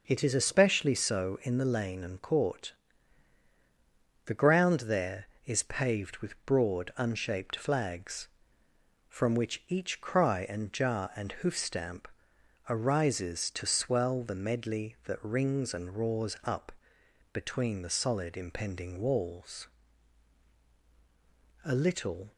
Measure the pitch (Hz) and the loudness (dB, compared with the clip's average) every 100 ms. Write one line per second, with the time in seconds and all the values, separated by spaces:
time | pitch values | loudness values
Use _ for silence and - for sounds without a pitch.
0 | - 135 143 131 - - 196 - 147 117 | 0 2 4 2 4 8 8 6 2 2
1 | - 104 92 98 - 123 131 113 98 92 | 0 0 0 -4 -2 0 2 0 -2 -4
2 | 87 92 - 156 98 - - - _ _ | -8 -10 0 2 2 -2 -14 -16 _ _
3 | _ _ _ _ _ _ _ _ _ _ | _ _ _ _ _ _ _ _ _ _
4 | _ _ - 107 143 165 180 160 113 104 | _ _ -8 4 6 8 6 4 2 0
5 | 90 98 - _ - 110 - - 131 107 | 0 -6 -12 _ -4 -4 -2 -2 0 0
6 | 95 - 104 - - 135 113 90 90 - | -2 -10 -12 -12 2 4 4 0 -4 -4
7 | 120 110 - 98 98 - - 139 98 87 | -2 -2 -2 -4 -4 -6 -2 0 -2 -6
8 | - - - _ _ _ _ _ _ _ | -10 -12 -12 _ _ _ _ _ _ _
9 | _ - 120 117 117 - - 185 180 - | _ 0 2 2 0 -6 -4 -4 -4 -8
10 | - 185 151 95 98 104 104 - 131 110 | 0 4 4 2 -2 -4 -6 0 0 0
11 | 95 113 101 - 180 - - - 85 90 | -4 -6 -8 -4 -2 -2 -4 -4 -6 -10
12 | - - _ _ _ _ - 117 120 147 | -14 -20 _ _ _ _ -4 0 2 4
13 | 151 113 90 85 - - - - - 123 | 4 2 -4 -4 -6 -4 -2 -2 2 2
14 | 123 127 113 95 101 120 113 110 107 - | 2 0 -4 -2 -2 -2 -2 -4 -4 -10
15 | - 98 107 123 135 139 127 87 90 101 | -6 -6 -2 0 2 0 -2 -4 -6 -2
16 | 113 110 110 - - 101 - - _ _ | 0 0 -2 -4 -4 -4 -6 -20 _ _
17 | _ _ _ 101 - - 120 101 87 - | _ _ _ -8 -6 -2 -2 -2 -4 -2
18 | 135 107 87 95 90 - 107 90 87 90 | 0 0 -2 -6 -8 -6 -6 -4 -8 -4
19 | 120 127 87 87 - - - _ _ _ | 0 0 0 -8 -14 -16 -16 _ _ _
20 | _ _ _ _ _ _ _ _ _ _ | _ _ _ _ _ _ _ _ _ _
21 | _ _ _ _ _ _ 160 127 165 - | _ _ _ _ _ _ 0 2 2 0
22 | - 85 104 | -6 -6 -10